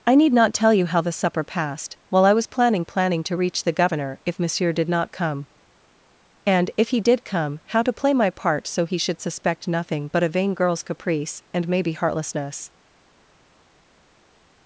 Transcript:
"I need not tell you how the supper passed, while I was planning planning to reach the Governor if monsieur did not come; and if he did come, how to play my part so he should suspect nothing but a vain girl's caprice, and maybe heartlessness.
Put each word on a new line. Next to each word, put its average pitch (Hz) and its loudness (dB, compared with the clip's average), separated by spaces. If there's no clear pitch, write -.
"I 240 4
need 294 6
not 226 4
tell 220 4
you 180 2
how 170 2
the 170 -4
supper 165 -2
passed, 147 -8
while 190 4
I 202 6
was 226 0
planning 226 0
planning 185 -2
to 175 -4
reach 180 -2
the 165 0
Governor 151 -2
if 175 -4
monsieur 170 0
did 160 0
not 170 -2
come; 147 -4
and 185 2
if 220 2
he 233 0
did 233 2
come, 156 -4
how 226 0
to 233 0
play 277 0
my 226 2
part 160 -2
so 170 -2
he 175 -4
should 165 -4
suspect - -4
nothing 165 -4
but 175 0
a 165 0
vain 185 0
girl's 175 0
caprice, 156 -6
and 175 -2
maybe 180 0
heartlessness. 156 -4